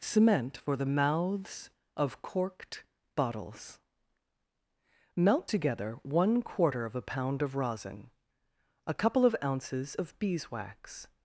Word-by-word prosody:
Cement 210 - +5
for 140 -2 -2
the 135 - -1
Mouths 160 +8 0 0.3
of - - -1
Corked 185 0 -5 0.3
Bottles. - - -4 1.3
Melt 200 - +4
together 120 - -1
one 185 - +3
quarter 145 - +1
of 115 +2 -8
a 125 - -2
pound 130 +2 -3
of 140 -2 -1
rosin, 110 -6 -4 0.7
a - - -2
couple 250 +4 +4
of 240 -2 +6
ounces 135 0 -3
of 180 -4 -6
beeswax. 185 -7 -5
145 Hz, 115 wpm, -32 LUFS, 130-195 Hz, 1.3 s, of